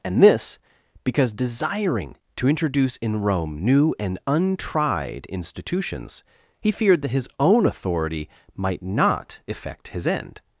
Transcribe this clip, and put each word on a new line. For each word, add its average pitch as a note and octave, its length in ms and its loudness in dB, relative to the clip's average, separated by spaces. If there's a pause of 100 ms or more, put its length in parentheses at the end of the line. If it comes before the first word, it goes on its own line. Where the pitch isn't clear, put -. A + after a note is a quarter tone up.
And F#2+ 180 2
this, E3+ 380 6 (440)
because B2+ 300 2
desiring B2 800 -2 (200)
to - 120 0
introduce C#3 500 2
in G#2+ 240 -2
Rome E2+ 420 -2
new C#3 360 4
and F#2+ 280 -2
untried C#3+ 1000 -2
institutions, F2 960 -6 (360)
he G#3 120 2
feared F#3+ 300 4
that C#3 100 -4
his B2+ 180 -2 (100)
own F#3+ 260 4
authority D#2+ 640 -2 (260)
might F#2+ 280 -4
not A#2 640 -2
effect - 420 -10
his F2+ 160 -8
end. - 360 -4 (180)